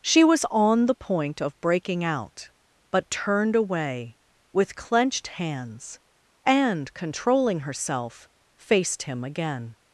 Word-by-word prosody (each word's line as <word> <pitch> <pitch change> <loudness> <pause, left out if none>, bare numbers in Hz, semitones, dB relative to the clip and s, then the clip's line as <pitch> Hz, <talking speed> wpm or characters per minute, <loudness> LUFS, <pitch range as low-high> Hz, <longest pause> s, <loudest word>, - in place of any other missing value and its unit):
She 325 0 +7
was 320 -5 +6
on 225 +2 +4
the 260 - +2
point 155 -6 -4
of 140 0 -5
breaking 175 +1 0
out, 160 -4 -5 0.4
but 190 0 0
turned 210 +2 0
away, 150 - -2 0.3
with 195 0 +1
clenched 240 +3 +1
hands, 130 -9 -8 0.4
and, 250 - +2
controlling 215 - 0
herself, 130 -4 -6 0.3
faced 190 -7 +1
him 125 -3 -7
again. 135 -6 -6
175 Hz, 120 wpm, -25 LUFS, 140-225 Hz, 0.4 s, She